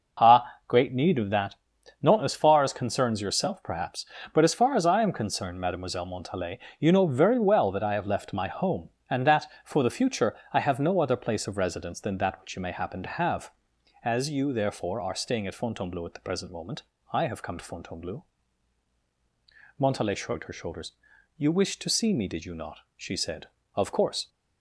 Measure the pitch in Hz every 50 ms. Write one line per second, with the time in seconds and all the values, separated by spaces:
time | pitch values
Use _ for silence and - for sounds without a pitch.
0 | _ _ _ - 120 113 120 123 - - - _ _ - - 123 127 123 127 123
1 | 143 185 185 131 107 98 104 101 98 101 - _ _ _ _ _ _ - _ _
2 | - 147 208 214 147 127 - - - 151 156 147 139 131 - - 131 117 - -
3 | 131 117 113 104 104 95 - - - 190 208 - _ - 92 82 87 - - -
4 | - - - - - - _ 160 156 165 - - 233 262 285 220 160 170 180 220
5 | 226 190 - - 110 98 - - 98 90 87 92 90 90 90 90 92 92 90 90
6 | 87 90 90 90 85 - - 95 87 85 98 - - - - _ 143 156 180 196
7 | 190 160 127 120 160 202 254 247 214 190 214 196 127 98 92 98 107 104 104 104
8 | 98 101 101 95 - - - 95 95 95 - - - 190 - 87 85 - _ _
9 | _ _ 131 127 127 147 151 151 - - - - _ - - 151 127 120 - -
10 | 254 262 - - 120 104 - - - - - 117 - 143 135 120 139 165 202 180
11 | 151 123 123 117 - - 110 101 - - 98 101 92 90 - 92 87 87 95 -
12 | - 110 98 95 98 92 - - - - - 95 92 90 87 - 92 - - 92
13 | 92 - - - 175 165 110 85 - - _ _ _ _ _ _ _ _ _ _
14 | - 120 117 123 135 156 151 135 135 143 131 113 104 101 - - - 87 98 110
15 | 90 92 92 - - - 127 110 101 95 - - - 117 110 - 98 87 90 87
16 | 85 82 _ - _ - 92 85 92 87 90 82 82 92 143 - _ _ _ _
17 | _ _ - 127 165 135 107 - - - 90 82 - - - 87 85 - - 82
18 | 82 87 104 156 _ _ _ _ _ _ _ _ _ _ _ _ _ _ _ _
19 | _ _ _ _ _ _ _ _ _ _ _ - - - _ - 139 135 131 -
20 | 123 104 95 - - - - - - - - - - 87 - - 80 - _ _
21 | _ _ _ _ _ _ _ - 147 147 165 190 196 190 - - - 170 - -
22 | 233 220 196 135 98 87 - 85 - 90 85 80 78 78 - - _ _ _ _
23 | - - 98 85 - - 80 - - - _ _ _ _ _ - 98 - - -
24 | 202 - - - - _ _ _ _ _ _ _